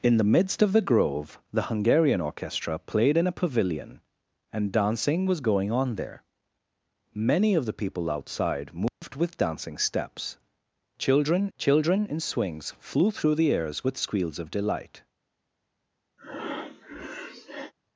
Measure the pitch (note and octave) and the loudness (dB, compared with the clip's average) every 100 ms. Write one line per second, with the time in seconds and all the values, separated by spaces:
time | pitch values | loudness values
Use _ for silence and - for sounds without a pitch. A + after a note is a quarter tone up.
0 | B2 A2+ G#2+ C3+ F#3 - G#3 G#3 F3+ A#2 | 4 4 4 4 2 2 4 4 4 4
1 | E2 C#2+ D2+ - _ A2 - A2 G#2 D3 | 4 0 -6 -16 _ -4 -2 0 4 4
2 | D#3 G2 D2+ - D#2+ - - D#2+ - G#2+ | 4 2 0 -4 -8 -6 -4 -6 -2 2
3 | B2+ D#3 F3+ - E3+ B2 F#2+ D2+ A1+ B1 | 4 4 0 0 0 2 0 -2 -6 -18
4 | _ _ _ _ _ A2 G#2 G#2+ G#2 A#2 | _ _ _ _ _ -4 0 2 2 0
5 | - E3 F#3+ F3 A#2+ G2 G2+ A#2+ C3 G2 | 0 0 0 0 2 2 2 0 0 -2
6 | A#1+ G1+ _ _ _ _ _ _ _ _ | -6 -10 _ _ _ _ _ _ _ _
7 | _ G#2+ A2+ D#3+ G#3+ F#3 A#2 - G2 - | _ -2 2 4 4 2 0 -2 -4 -2
8 | E2 D2 - - F2+ C#2+ C#2+ E2+ A2 _ | -2 -2 -6 -2 0 0 -6 -4 -4 _
9 | - C3+ E3+ - F2 D#2 - D2 - F2+ | -14 -4 -4 0 -2 -2 -10 -6 -2 -2
10 | - - - - _ _ _ _ _ _ | -6 -10 -12 -12 _ _ _ _ _ _
11 | - C#3 D3 F3+ G3+ _ - D3 D3+ G3 | 2 2 4 0 0 _ 2 4 4 0
12 | G#3 D#3 - - F#2+ D#2 - - - C3+ | 0 -4 -4 -2 -2 -4 -12 -14 -2 2
13 | G3+ - D#3 D3+ D#3+ F#2+ D#2+ D2+ C3 - | 2 2 0 2 2 2 -2 -4 -4 -4
14 | - G#2 E2+ D2+ E2 G#2 G2+ E2 - - | -4 -2 -2 -4 -6 -4 -2 -4 -6 -20
15 | _ _ _ _ _ _ _ _ _ _ | _ _ _ _ _ _ _ _ _ _
16 | _ _ - - - - - - - - | _ _ -16 -12 -10 -10 -12 -20 -20 -16
17 | - - - - - - - _ _ | -14 -14 -16 -18 -16 -14 -14 _ _